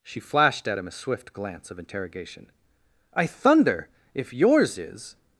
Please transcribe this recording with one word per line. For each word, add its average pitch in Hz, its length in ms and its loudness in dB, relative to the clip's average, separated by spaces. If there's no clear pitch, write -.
She - 160 -14
flashed 147 480 0
at 101 120 -4
him 92 100 -10
a 87 40 -12
swift - 420 -8
glance 98 380 -12
of 90 80 -14
interrogation. 90 720 -12
"I 175 140 -2
thunder 175 640 2
if 131 200 -8
yours 208 440 4
is?" 92 380 -14